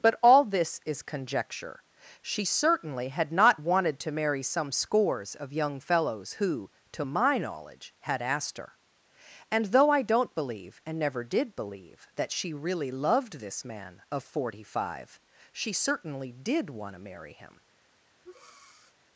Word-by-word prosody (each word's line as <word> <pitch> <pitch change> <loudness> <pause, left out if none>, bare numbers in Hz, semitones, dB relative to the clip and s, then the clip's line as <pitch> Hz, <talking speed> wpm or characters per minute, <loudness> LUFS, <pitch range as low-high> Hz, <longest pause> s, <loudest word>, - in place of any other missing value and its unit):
But 225 0 +5
all 260 +4 +11
this 185 - -1
is 155 -2 -5
conjecture. 135 -4 -6 0.4
She 210 - -2
certainly 165 - +2
had 155 +3 -2
not 210 +1 +7
wanted 170 -2 +1
to 155 - -4
marry 150 -3 -1
some 145 +1 -2
scores 195 - +1
of 145 -2 -11
young 145 -3 -2
fellows 130 - 0
who, 190 - -2 0.2
to 150 - -4
my 235 - +2
knowledge, - - -10
had - - -2
asked - - -2
her; - - -14 0.7
and 220 0 +2
though 270 +8 +7
I 290 -2 +5
don't 235 +2 +1
believe, 110 - -7
and 160 0 -6
never 140 -6 -1
did 220 - -1
believe, 100 -4 -11
that - - -3
she 170 - -3
really 150 -2 -3
loved 175 - 0
this 100 +3 -8
man 100 -6 -13
of 140 -3 -4
forty 120 -8 -6
five, - - -6 0.3
she 220 - -4
certainly 155 - -2
did 240 - -2
want - - -10
to - - -17
marry - - -15
him. - - -22
155 Hz, 155 wpm, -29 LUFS, 130-210 Hz, 0.7 s, all